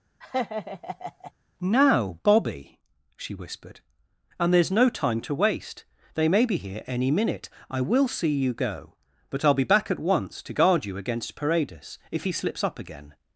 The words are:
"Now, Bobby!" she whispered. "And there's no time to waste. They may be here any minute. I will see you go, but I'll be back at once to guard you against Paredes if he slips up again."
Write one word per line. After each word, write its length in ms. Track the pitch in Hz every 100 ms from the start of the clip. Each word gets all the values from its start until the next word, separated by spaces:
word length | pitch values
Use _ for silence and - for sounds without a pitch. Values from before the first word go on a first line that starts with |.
| _ _ - 262 240 214 175 - - - - _ - _ _ _
"Now, 600 | 180 233 285 160 98 87
Bobby!" 560 | - 214 151 76 69 _ _ _ _ _
she 160 | -
whispered. 480 | 95 87 - 92 - _ _ _ _ _ -
"And 140 | 170
there's 180 | 180 160
no 180 | 196 254
time 320 | - 135 113
to 120 | -
waste. 500 | 143 214 135 - - _ _ _
They 140 | - 160
may 160 | 190
be 120 | 247 120
here 260 | 95 98 -
any 240 | 123 131
minute. 380 | 160 220 104 - - -
I 100 | 131
will 260 | 131 254 269
see 280 | - 160
you 180 | 143 131
go, 420 | 120 120 85 - _ _ _ _
but 120 | 135
I'll 120 | 151
be 80 | 135
back 280 | 127 202 -
at 80 | 175
once 440 | 160 170 92 -
to 100 | -
guard 340 | 110 175 170 104
you 120 | 95
against 380 | 101 117 - -
Paredes 640 | 147 170 131 80 - - _
if 140 | -
he 100 | 196
slips 320 | - 180 -
up 140 | 190 -
again." 360 | 87 76 73 - _